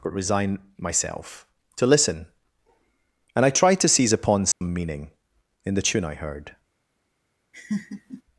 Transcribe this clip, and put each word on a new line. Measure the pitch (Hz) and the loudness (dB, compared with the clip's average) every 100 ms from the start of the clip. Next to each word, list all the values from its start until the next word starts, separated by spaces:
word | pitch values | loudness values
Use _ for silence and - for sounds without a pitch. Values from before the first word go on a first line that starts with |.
but | 92 | -4
resign | 95 95 101 98 98 _ - | -4 0 0 0 -4 _ -10
Myself | 87 - - 50 - - _ _ _ - | -4 -4 -4 -10 -14 -20 _ _ _ -2
to | 123 | 4
listen, | 143 - 82 82 _ _ _ _ _ _ _ _ _ _ 117 | 4 4 -4 -12 _ _ _ _ _ _ _ _ _ _ 2
and | |
I | 135 | 2
tried | 135 185 190 | 4 4 4
to | 170 | 2
seize | - 120 | 4 2
Upon | 110 - 101 95 | 2 2 2 0
some | - 87 | -2 -4
meaning | 87 85 73 73 _ _ _ _ _ - | -4 -6 -8 -12 _ _ _ _ _ -4
in | |
the | 98 | -2
tune | - 110 | 0 -2
I | 82 | -4
heard. | 76 78 71 76 _ _ _ _ _ _ _ _ _ _ - - 208 - 202 _ - _ | -8 -10 -12 -16 _ _ _ _ _ _ _ _ _ _ -20 -8 -8 -8 -18 _ -20 _